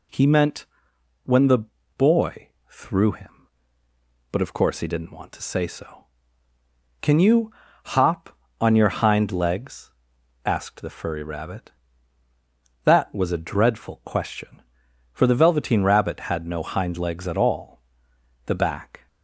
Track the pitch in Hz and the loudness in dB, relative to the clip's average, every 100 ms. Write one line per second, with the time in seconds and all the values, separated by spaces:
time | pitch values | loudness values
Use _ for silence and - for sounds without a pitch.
0 | _ - 139 151 147 - - _ _ _ | _ 2 4 4 2 -2 -20 _ _ _
1 | _ _ - 123 139 123 110 _ _ - | _ _ 0 4 4 2 0 _ _ 0
2 | 135 170 80 - - _ _ - - 95 | 2 2 0 -6 -20 _ _ -20 -4 2
3 | 107 - - _ _ _ _ _ _ _ | 2 0 -16 _ _ _ _ _ _ _
4 | _ _ _ 95 92 - 90 - 85 82 | _ _ _ -6 -4 0 0 0 -6 -6
5 | 80 85 78 - - 92 87 - - - | -8 -14 -18 -16 -8 -6 -6 -8 -18 -20
6 | _ _ _ _ _ _ _ _ _ _ | _ _ _ _ _ _ _ _ _ _
7 | - 151 196 233 220 _ _ _ - - | 0 4 4 4 0 _ _ _ -4 2
8 | 139 175 - _ _ _ 113 110 104 - | 2 0 -12 _ _ _ 2 4 2 2
9 | 110 104 104 90 87 92 131 - - _ | 2 2 0 -2 -2 -4 -8 -20 -20 _
10 | _ _ _ _ 104 85 - - - - | _ _ _ _ -4 -4 -6 -14 -14 -8
11 | 82 76 76 76 80 98 _ _ _ _ | -8 -6 -8 -10 -10 -14 _ _ _ _
12 | _ _ _ _ _ _ _ _ - 165 | _ _ _ _ _ _ _ _ 2 2
13 | - 104 90 85 82 98 117 113 - 80 | 2 -4 -4 -4 -4 0 0 0 -16 -16
14 | - - 82 - - - _ _ _ _ | -6 -6 -6 -14 -18 -20 _ _ _ _
15 | _ - 127 123 165 156 - 110 95 104 | _ 0 2 4 4 2 0 0 4 2
16 | 101 78 - 87 85 85 82 95 90 87 | 2 -8 -6 -6 -4 -6 -4 -4 -4 -4
17 | 87 85 92 87 120 85 - _ _ _ | -6 -6 -6 0 0 -2 -10 _ _ _
18 | _ _ _ _ - 92 87 73 - - | _ _ _ _ -6 -2 -2 -4 -16 -20
19 | _ _ | _ _